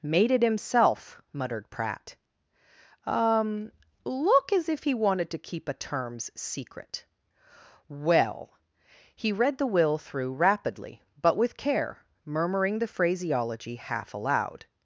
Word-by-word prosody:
"Made 175 +11 +4
it 255 -2 +4
himself!" 230 +1 +3
muttered 125 -6 -6
Pratt. 115 -5 -6 0.9
"Um! 220 -1 +1 0.3
look 275 +5 +3
as 365 -5 +2
if 315 -3 -2
he 285 - +2
wanted 195 -7 +1
to 165 - -5
keep 160 -2 -9
a - - -1
terms 120 -5 -6
secret. - - -8 0.8
Well" 150 +3 +1 0.6
He 220 -3 -1
read 245 +7 +1
the 280 - +2
will 165 -8 +3
through 130 -3 -5
rapidly, 190 +8 +1 0.2
but 170 +1 +5
with 235 +2 +1
care, 285 0 -2 0.2
murmuring 190 +7 0
the 230 - 0
phraseology 145 - -1
half 120 - -6
aloud. - - -1
185 Hz, 125 wpm, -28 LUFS, 145-230 Hz, 0.9 s, but